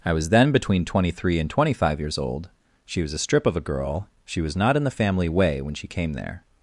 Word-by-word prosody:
I 85 - +1
was 80 0 -1
then 125 - +7
between 100 - +2
twenty 90 -1 +1
three 85 0 -1
and 80 -1 -2
twenty 145 - +2
five 80 - 0
years 75 +1 -4
old; 70 +5 -5 0.4
she - - -3
was 75 -2 -5
a - - -5
strip - - +2
of - - +2
a - - -2
girl; 70 +8 -5 0.2
she 90 - -5
was 80 0 -4
not 120 +9 +3
in 145 - +1
the 135 - +1
family 95 -7 0
way 80 -5 +2
when 75 +2 -7
she - - -9
came 80 -3 -4
there. 65 - -10
85 Hz, 265 wpm, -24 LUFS, 75-100 Hz, 0.4 s, then